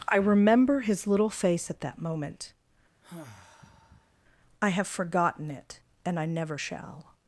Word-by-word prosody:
I 200 - +4
remember 220 +7 +5
his 215 -3 -2
little 205 +2 +3
face 180 -4 -1
at - - -10
that - - -9
moment, 160 -3 -8 2.1
I 210 -1 +3
have 195 +1 -1
forgotten 170 -5 -1
it 135 - -15 0.2
and 175 -2 -3
I 155 - -2
never 160 -2 -5
shall!" 135 - -10
190 Hz, 130 wpm, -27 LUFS, 165-210 Hz, 2.1 s, remember